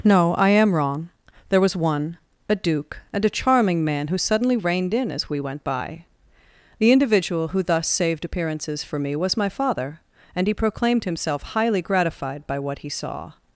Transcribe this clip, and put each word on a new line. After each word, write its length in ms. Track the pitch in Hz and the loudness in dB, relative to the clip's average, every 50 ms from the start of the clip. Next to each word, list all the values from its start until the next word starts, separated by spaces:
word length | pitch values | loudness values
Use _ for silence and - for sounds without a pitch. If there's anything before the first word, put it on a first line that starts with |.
| - | 6
No, 300 | 208 202 185 170 170 175 | 6 6 6 6 4 2
I 160 | - 196 196 | 2 4 4
am 240 | 202 208 220 214 180 | 6 6 6 4 4
wrong, 360 | 160 143 139 139 147 165 175 _ _ _ - _ - _ - | 2 2 0 -2 -4 -6 -10 _ _ _ -20 _ -20 _ 0
there 120 | 196 190 | 2 4
was 140 | 190 190 - | 4 2 2
one 420 | 180 160 160 151 147 147 165 170 - _ _ _ _ _ - | 0 0 0 0 0 -2 -4 -8 -12 _ _ _ _ _ -2
a 60 | 214 | -2
duke, 420 | 190 - 170 156 151 147 _ - - - _ - | 0 2 0 0 0 -2 _ -14 -16 -14 _ -4
and 100 | 202 202 | 0 0
a 60 | 214 | 0
charming 560 | - - - 262 262 254 226 190 175 165 160 | 0 0 2 4 4 4 4 2 2 0 0
man 240 | 156 147 143 147 147 | 0 0 -2 -2 -2
who 80 | 175 | -4
suddenly 400 | 185 - - 214 220 240 254 254 | -4 0 -2 0 0 2 0 0
reined 360 | 226 175 175 175 185 185 180 196 | 0 0 0 0 0 0 0 -2
in 160 | 247 262 185 | -2 -2 -4
as 200 | 131 139 - - | -4 -6 -6 -6
we 100 | 151 143 | -6 -4
went 240 | 139 135 135 147 _ | -4 -6 -8 -6 _
by. 400 | 143 135 127 90 - - 160 - _ _ _ _ _ _ _ _ _ _ _ _ _ _ _ | -6 -4 -4 -6 -8 -10 -14 -18 _ _ _ _ _ _ _ _ _ _ _ _ _ _ _
The 120 | 214 226 | 4 6
individual 580 | 254 269 277 233 214 196 170 - 180 165 160 156 | 6 6 4 4 2 2 2 0 -2 -2 -2 -2
who 140 | 170 190 180 | -2 -2 0
thus 240 | - 170 165 165 | 0 0 0 0
saved 380 | - - - 185 165 165 156 - | -2 -2 0 0 0 0 -4 -6
appearances 580 | 165 - 180 165 160 156 151 - - 151 147 - | -6 -4 -4 -2 -4 -4 -6 -6 -6 -8 -8 -6
for 160 | - - 147 | -6 -4 -4
me 160 | 143 143 143 | -2 -2 -2
was 220 | 151 175 190 - | -2 -2 -2 -2
my 100 | 226 208 | -2 -2
father, 540 | 196 - - 269 269 214 135 127 139 156 - _ _ _ _ - _ - | -2 -2 -2 -2 -2 -2 -2 -4 -8 -8 -14 _ _ _ _ -20 _ -4
and 120 | 175 185 | -2 0
he 60 | 196 208 | 0 0
proclaimed 520 | - 220 214 - - 240 233 240 233 - | 0 -2 -2 0 0 0 2 2 0 0
himself 380 | 185 170 165 - 160 147 143 - | -2 -6 -4 -4 -4 -4 -4 -6
highly 380 | - - 220 220 233 214 185 | -4 -2 0 0 2 0 0
gratified 640 | 170 - 196 185 175 165 - - 147 135 139 147 143 | 0 2 2 2 2 0 -2 -4 -6 -6 -6 -8 -6
by 120 | - 139 143 | -6 -4 -4
what 200 | 139 143 143 - | -4 -4 -6 -6
he 100 | - 147 | -8 -10
saw. 420 | - - - 127 110 147 160 180 - _ _ _ _ | -8 -8 -8 -6 -8 -8 -10 -12 -16 _ _ _ _